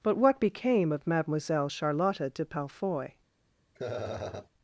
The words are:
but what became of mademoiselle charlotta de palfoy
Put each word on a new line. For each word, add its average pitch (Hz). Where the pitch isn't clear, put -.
but 214
what 269
became 208
of 147
mademoiselle 156
charlotta 151
de 156
palfoy 143